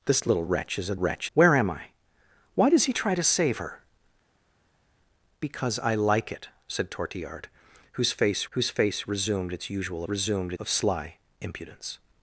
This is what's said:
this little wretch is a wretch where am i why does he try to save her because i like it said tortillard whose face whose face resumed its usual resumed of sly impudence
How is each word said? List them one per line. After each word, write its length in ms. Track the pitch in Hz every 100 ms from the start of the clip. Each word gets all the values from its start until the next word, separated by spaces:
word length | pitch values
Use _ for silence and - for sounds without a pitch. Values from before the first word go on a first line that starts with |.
this 200 | - 135
little 200 | 120 92
wretch 360 | 82 87 - -
is 100 | 92
a 60 |
wretch 360 | 95 90 - -
where 200 | - 170
am 160 | 139 101
i 200 | 78 - _ _ _ _ _ _
why 160 | - 247
does 160 | 320 -
he 60 |
try 220 | - 214
to 80 | 175
save 360 | 165 - 156 110
her 220 | 82 - _ _ _ _ _ _ _ _ _ _ _ _ _ _ _ _
because 380 | 147 - 127 107
i 160 | 117
like 360 | 110 104 107 -
it 180 | - - _ _
said 240 | - 90
tortillard 580 | - 85 92 76 82 - _ _ - _
whose 200 | - 120
face 380 | - 107 95 -
whose 200 | 127 -
face 380 | - 104 - -
resumed 460 | 101 101 98 90
its 160 | 87 -
usual 340 | 98 92 85 85
resumed 460 | 101 104 98 90 90
of 100 | -
sly 480 | - 104 87 76 - _ _
impudence 580 | - - - - - - _ _